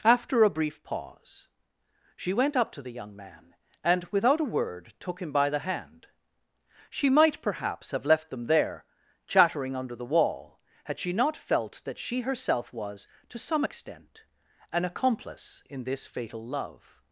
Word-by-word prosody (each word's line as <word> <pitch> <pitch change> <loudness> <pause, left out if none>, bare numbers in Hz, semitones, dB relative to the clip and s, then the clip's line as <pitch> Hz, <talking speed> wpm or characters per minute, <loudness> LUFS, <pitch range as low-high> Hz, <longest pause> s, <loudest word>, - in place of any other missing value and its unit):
After 235 +1 +6
a 215 - +7
brief 155 -3 -3
pause, - - -9 0.7
she 185 - -2
went 265 +6 +2
up 235 -2 +2
to 140 - -10
the 125 -2 -9
young 105 -4 -11
man, 95 -4 -17 0.3
and, 175 +2 +4
without 240 - +3
a 290 -7 -1
word, 90 - -3
took 180 +1 -7
him 170 -4 -5
by 145 0 +3
the 150 - 0
hand. 185 +5 -6 0.8
She 280 - +1
might, 300 +2 +6
perhaps, - - -3
have - - -3
left 160 +2 +3
them 120 -2 -6
there, 155 +4 +2 0.4
chattering 155 -8 +5
under 130 -2 -5
the 120 +1 -8
wall, 160 +6 +1 0.3
had - - -5
she 180 - -1
not 270 +10 +2
felt - - -2
that - - -7
she 250 +1 -1
herself 255 - 0
was, 105 -3 -7 0.2
to 235 - -9
some 300 +5 +2
extent, 440 +8 -6 0.5
an 175 +1 +1
accomplice 225 +6 -2
in 135 -3 -8
this 130 +2 -1
fatal 115 -1 -8
love. 135 - -8
165 Hz, 170 wpm, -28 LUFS, -, 0.8 s, a